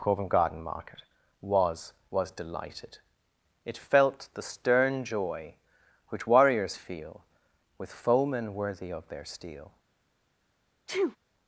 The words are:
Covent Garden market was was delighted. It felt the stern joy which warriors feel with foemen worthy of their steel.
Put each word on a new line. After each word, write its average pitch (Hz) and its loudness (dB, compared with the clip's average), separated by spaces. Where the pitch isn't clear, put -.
Covent 101 -2
Garden 82 2
market 80 -12
was 92 0
was 92 -2
delighted. 82 -12
It 117 -10
felt - 4
the - -10
stern 131 2
joy 85 -6
which - -8
warriors 120 6
feel 80 -12
with - -10
foemen 123 0
worthy 98 -6
of 80 -10
their 73 -10
steel. 76 -14